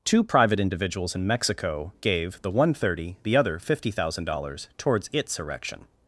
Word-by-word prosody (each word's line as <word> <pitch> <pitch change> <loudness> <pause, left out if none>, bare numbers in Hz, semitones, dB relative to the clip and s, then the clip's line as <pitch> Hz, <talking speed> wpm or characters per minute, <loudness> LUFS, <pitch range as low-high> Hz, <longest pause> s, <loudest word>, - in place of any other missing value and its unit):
Two 225 +1 +5
private 115 - +5
individuals 95 -2 -2
in 95 +1 -3
Mexico 95 -7 -1
gave, 85 +2 -1
the 100 - -4
one 160 - +4
thirty, 85 - -3
the 110 +4 +1
other 140 0 +4
fifty 145 -7 -1
thousand 80 -3 -3
dollars, 70 -3 -6
towards - - 0
its - - -1
erection. - - -8
95 Hz, 170 wpm, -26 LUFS, 85-115 Hz, -, Two